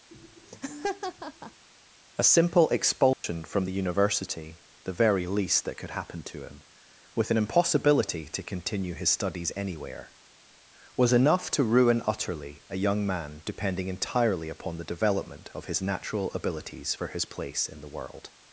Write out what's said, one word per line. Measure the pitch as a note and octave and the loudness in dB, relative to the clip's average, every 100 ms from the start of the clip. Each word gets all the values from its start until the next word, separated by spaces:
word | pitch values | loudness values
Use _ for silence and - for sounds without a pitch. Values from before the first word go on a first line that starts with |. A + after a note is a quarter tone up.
| - - E4+ - - - C#4 - G4+ G4+ F#4 - - - A3+ - - - _ - _ - | -20 -20 -20 -20 -20 -12 -10 -6 -4 -4 -6 -8 -14 -12 -18 -18 -20 -20 _ -20 _ 0
A | |
simple | - - E3+ F3 D#3 | 4 4 6 6 6
expulsion | B2 - - C3 C3 - E2 | 4 0 4 4 4 -2 -6
from | D#2 G2 | -2 -2
the | F#2+ | 0
University | F#2+ F#2 F2+ G2+ - G2 - D#2 E2 - - | 0 0 4 4 2 -4 -8 -10 -14 -20 -10
(the | - | -8
very | F2+ A2+ G2 F2+ | 2 4 4 2
least | G2+ F#2 - | 0 0 0
that | - - | -2 -8
could | E2 | -8
happen | - - E2+ | -8 -8 -10
to | D2+ D#2 | -10 -10
him), | C#2 C#2+ - - - - - - | -10 -14 -20 -20 -20 -20 -6 -2
with | A2 | 0
an | A2 | 2
impossibility | G#2+ E3+ F3 C3+ C#3+ C#3+ - E2+ D2+ | 4 2 2 2 4 4 2 -4 -6
to | - | -8
continue | - F#2 - G2+ F#2 D#2+ | -6 -6 -4 -4 -4 -2
his | F2+ | -2
studies | - G2 E2+ E2+ G2 | 0 -2 -2 -6 -4
anywhere, | G2 E2 C#2 B1+ B1+ - - - - - _ - - - | -6 -6 -8 -10 -14 -20 -20 -20 -20 -20 _ -20 -8 2
was | B2 | 6
enough | A#2+ C3 F3+ - | 6 6 4 0
to | - A#2 | 2 4
ruin | A#2+ A#2+ A#2 A2+ | 6 6 4 2
utterly | G#2 - D#2+ D2 D2 - | -2 -4 -6 -8 -12 -8
a | F#2+ | 0
young | G2+ G#2 G2+ | 2 2 0
man | F2+ D2+ D2+ - | -2 -4 -8 -8
depending | - G2+ F#2 F#2 | -2 -2 -2 -4
entirely | F2+ - B2 A#2 F2+ D#2+ | -4 -2 2 2 2 -4
upon | D#2 F2 E2+ | -6 -6 -6
the | E2 | -6
development | E2+ G#2+ G2 - D2+ F2+ | 0 2 2 -4 -14 -12
of | E2+ - | -12 -6
his | E2+ | -2
natural | F#2+ F#2+ - G#2+ F#2+ | -2 -4 -4 -4 -2
abilities | F2+ F#2+ D#2+ - D2 C#2+ | -2 -4 -4 -8 -10 -8
for | - F2 | -6 -6
his | F2 | -6
place | - - D2+ C#2 - | -6 -6 -6 -4 -6
in | D#2 | -8
the | D2 | -10
world. | D2 C2 - - - - | -8 -8 -12 -16 -20 -20